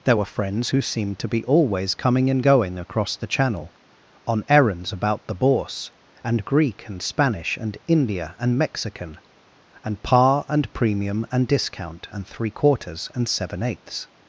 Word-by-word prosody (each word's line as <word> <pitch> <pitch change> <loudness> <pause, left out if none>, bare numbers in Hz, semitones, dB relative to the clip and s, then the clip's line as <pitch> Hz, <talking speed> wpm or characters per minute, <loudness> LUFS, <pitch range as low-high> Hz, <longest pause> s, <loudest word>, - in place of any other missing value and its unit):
There 125 -3 +5
were 105 -2 0
friends 105 +5 -3
who 135 0 +2
seemed 100 -6 -3
to - - -3
be 115 -1 -2
always 110 - +3
coming 130 +1 +2
and 130 -1 +1
going 120 -10 +4
across 100 +4 -3
the 115 - -8
Channel, 110 - -1 0.5
on 110 -2 0
errands 110 -11 +4
about 105 +2 -2
the 110 - -6
Bourse, 130 +5 0 0.3
and 115 -3 -1
Greek 140 -7 +1
and 95 -4 -10
Spanish 110 - 0
and 110 -3 -6
India 100 - +1
and 125 0 0
Mexican 80 -3 -4 0.7
and 105 -2 -6
par 130 +2 +5
and 150 -1 0
premium 105 -1 -1
and 125 0 +1
discount 85 - -2
and 100 -3 -9
three 110 -1 -5
quarters 110 - 0
and 120 -2 -2
seven - - -2
eighths. - - -5
115 Hz, 165 wpm, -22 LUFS, 100-130 Hz, 0.7 s, There